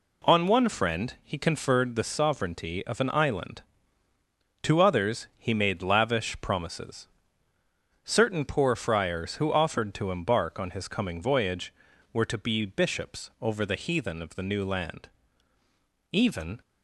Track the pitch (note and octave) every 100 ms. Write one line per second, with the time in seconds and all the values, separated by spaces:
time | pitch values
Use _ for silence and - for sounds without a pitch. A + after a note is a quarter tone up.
0 | _ _ - E3+ F3 A#3+ A#3+ - F2+ E2
1 | A#2+ - - D3 - D#3 - B2+ B2+ A2+
2 | G#2 - D3+ C#3 F#2+ E2+ E2+ F2 - A#2
3 | C3 D3 D3+ F#2+ - - - _ _ _
4 | _ _ _ _ _ _ - D#3 G3 A#2+
5 | G2+ A#2 - _ - A2 G2+ F2+ F#2 G2+
6 | A2+ A#2 - - - F#2+ E2+ - - -
7 | - _ _ _ _ _ _ _ _ _
8 | - - A#3+ F3 C3+ - C3+ A2+ - G#2+
9 | F#2 E2+ E2 - D3+ C#3+ D#3 - G#2+ -
10 | G2 F2+ E2+ A#2+ E2 - F#2 G2 - -
11 | F#2+ E2+ A#2 C#3 G2 F2+ - _ _ _
12 | _ A2+ A2+ A2 A#2 A2 G#2 - F3+ -
13 | - - - _ A#2 G#2+ G2+ F#2+ - E3+
14 | G#2 E2 E2 - F#2+ G2+ F#2+ F#2 E2 -
15 | - _ _ _ _ _ _ _ _ _
16 | _ F3+ A#3+ G2 E2 A2+ _ _